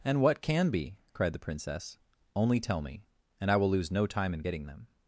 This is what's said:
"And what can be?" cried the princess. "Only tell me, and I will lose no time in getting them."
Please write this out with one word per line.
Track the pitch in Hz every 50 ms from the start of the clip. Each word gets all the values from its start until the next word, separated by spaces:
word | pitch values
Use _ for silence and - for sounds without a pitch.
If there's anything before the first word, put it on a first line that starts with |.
| -
"And | 139 139 143
what | 131 151 147 -
can | - - 156 165 185 170
be?" | 110 85 73 82 95 - _ _ _
cried | - 95 85 80
the | -
princess. | - - 78 76 - - 73 80 - - - _ _ _ _ _ _ _ _
"Only | 101 110 120 123 120
tell | 117 - 95 80
me, | 73 67 67 104 - _ _ _ _ _ _ _
and | 98 98
I | 101
will | 101 101 95
lose | 95 95 87 80
no | 90 101 107
time | 101 - 104 95 92 85
in | 78
getting | 78 87 87 78 73
them." | 73 69 65 - _ _ _ _